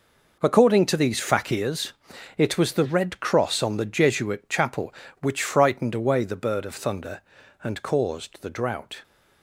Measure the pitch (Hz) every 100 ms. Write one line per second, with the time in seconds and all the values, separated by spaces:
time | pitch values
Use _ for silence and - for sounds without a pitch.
0 | _ _ _ _ 156 - 240 208 180 160
1 | 147 - - 110 - 110 110 160 - _
2 | _ - - - 147 - 156 - 139 175
3 | 185 - - 165 101 - 117 107 110 -
4 | 151 - 107 101 _ - 135 - - -
5 | - _ 139 135 - 143 139 123 123 113
6 | 120 135 101 98 113 104 95 - 123 95
7 | 85 98 _ - - _ 117 104 - 147
8 | 104 82 - - 92 85 123 90 - -
9 | - _ _ _